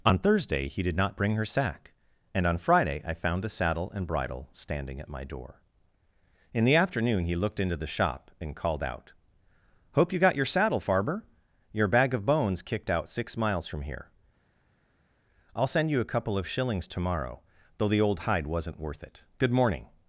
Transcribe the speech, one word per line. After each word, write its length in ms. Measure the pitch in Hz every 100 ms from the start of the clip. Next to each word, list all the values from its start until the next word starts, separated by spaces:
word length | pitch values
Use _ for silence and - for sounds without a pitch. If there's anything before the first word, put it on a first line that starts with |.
On 140 | - 190
Thursday 500 | 202 214 - 69 69
he 140 | -
did 160 | 90 82
not 180 | 98
bring 200 | - 101
her 100 | 107
sack, 480 | 110 - 123 71 - _ _ _ _
and 140 | 98 87
on 100 | 85
Friday 460 | - 175 92 73
I 80 | 82
found 300 | 82 85 90
the 60 | 104
saddle 420 | - 87 82 90
and 140 | 101 87
bridle 420 | 76 64 65 65
standing 480 | - - 76 67 67
at 160 | -
my 80 | 69
door. 380 | 67 67 64 - _ _ _ _ _ _ _ _ _
"In 100 | 117
the 100 | 113
afternoon 500 | 156 185 120 117 101
he 100 | 85
looked 240 | 87 104 -
into 180 | 92 82
the 80 |
shop, 460 | 76 - 87 64 - -
and 140 | 78
called 260 | 71 85 76
out: 320 | 69 58 - - _ _ _ _ _ _ _
'Hope 200 | 139 170
you 60 | 180
got 180 | 180
your 120 | 139 135
saddle, 320 | 185 214 123
Farber? 420 | - 95 107 202 - _ _ _ _
Your 160 | 107 104
bag 280 | 117 135
of 100 | 127
bones 380 | 104 156 110 90
kicked 260 | - 107 -
out 200 | 85 78
six 280 | - 117 117
miles 300 | 110 92 -
from 160 | 76
here. 260 | 71 67 - _ _ _ _ _ _ _ _ _ _ _ _ _ _
I'll 140 | - 131
send 240 | 160 156
you 80 | 139
a 140 | 107
couple 240 | 123 117 98
of 100 | 90
shillings 400 | - 127 98 -
tomorrow, 560 | - 90 85 64 58 _ _ _ -
though 120 | 107
the 100 | 104
old 220 | 107 92
hide 260 | - 95 73
wasn't 320 | 82 82 -
worth 240 | 78 76
it. 220 | - - _ _
Good 140 | 127
morning. 380 | 127 120 71 - _